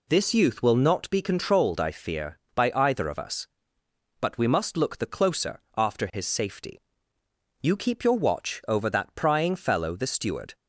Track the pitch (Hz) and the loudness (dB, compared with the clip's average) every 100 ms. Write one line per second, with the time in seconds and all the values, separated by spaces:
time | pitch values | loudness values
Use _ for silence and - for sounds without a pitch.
0 | _ 170 - 226 160 - 123 120 143 180 | _ 0 2 4 2 4 4 6 4 2
1 | - 196 - 180 - 196 120 85 80 - | 0 -2 0 -2 2 2 2 0 -4 -4
2 | - 78 76 - _ - 120 127 139 127 | -6 -6 -6 -10 _ 0 0 2 0 0
3 | 78 71 - - - _ _ _ _ _ | -4 -6 -8 -10 -12 _ _ _ _ _
4 | _ _ 113 - 117 160 - 170 151 - | _ _ -4 0 2 2 0 -2 -2 -2
5 | 113 - 190 160 - - _ - 110 - | -8 0 0 0 -6 -8 _ -2 -2 -2
6 | 98 104 - - 104 - - - _ _ | -6 -4 -6 -4 -4 -6 -16 -16 _ _
7 | _ _ _ _ _ _ 151 202 - 233 | _ _ _ _ _ _ -2 0 -2 0
8 | 233 240 135 87 - - - 107 107 101 | 0 2 2 0 -6 -10 -2 0 2 -2
9 | 87 - 160 151 170 185 - 92 82 90 | -4 -2 0 2 0 -2 -2 0 -2 -4
10 | 127 - 107 67 50 - | -6 -4 -4 -4 -8 -18